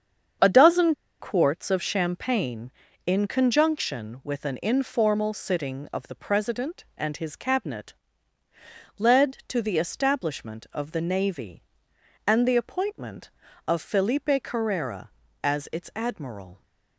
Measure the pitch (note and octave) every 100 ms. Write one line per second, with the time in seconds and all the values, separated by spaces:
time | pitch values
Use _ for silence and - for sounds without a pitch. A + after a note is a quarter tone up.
0 | _ _ _ _ G3 B3 D#4+ E4+ E4+ D4+
1 | _ _ - F#3 C#3+ D#3+ - F#3 - G3+
2 | F3 F3+ - A#3+ C3 A2+ A#2+ _ _ _
3 | - F#3+ G#3 - B3+ C#4+ D#4+ D#4 - B2
4 | G#2+ B2 C#3+ C#3+ C#3+ C3 G3+ C4 C4 -
5 | G#3+ G#3+ G#3+ G#3+ - F3+ C#3 C3 C#3+ -
6 | - - - G#3 G#3 A3 C#4 - _ -
7 | D3+ D3+ D#3 - - C4 - A2 - _
8 | _ _ _ _ _ _ - - - -
9 | A3 B3+ C#4 - - B3 G#3+ E3+ F3 -
10 | C4+ C#4 E3 - A#2 A2 - - D3 D#3+
11 | E3+ F#3+ G3 F3 G#2 E2+ _ _ _ _
12 | _ _ - A3+ B3 A#3+ - - G#4 -
13 | A#2+ G2+ - _ - - - E3 - G3+
14 | G3 C#4 - C#4 - A#3 A3 F#3 C3 G2
15 | - _ _ _ C#3+ D3 - F3 - -
16 | A#3+ A#3 C#3 G#2 F#2 F#2+ _ _ _